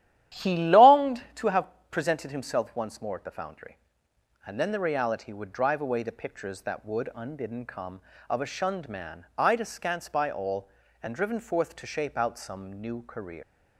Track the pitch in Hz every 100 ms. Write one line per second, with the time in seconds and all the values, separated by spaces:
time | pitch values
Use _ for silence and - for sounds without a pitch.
0 | _ _ _ - 196 170 165 190 254 285
1 | 277 240 - - 220 185 156 - _ -
2 | 156 156 139 143 - 131 107 120 110 -
3 | 107 92 90 - 78 76 - - _ _
4 | _ _ _ _ - 104 180 214 175 143
5 | 120 110 - 101 101 98 131 147 143 120
6 | 113 - - - 101 95 - 90 104 110
7 | 135 117 120 151 110 120 123 - 95 98
8 | - - - 123 135 - 190 196 147 98
9 | 82 82 - - 160 233 214 - 175 170
10 | - 147 147 - 98 98 - _ _ _
11 | 113 123 208 226 - 170 156 - 131 -
12 | 143 131 117 - - 95 95 98 113 117
13 | 117 117 95 82 - _ _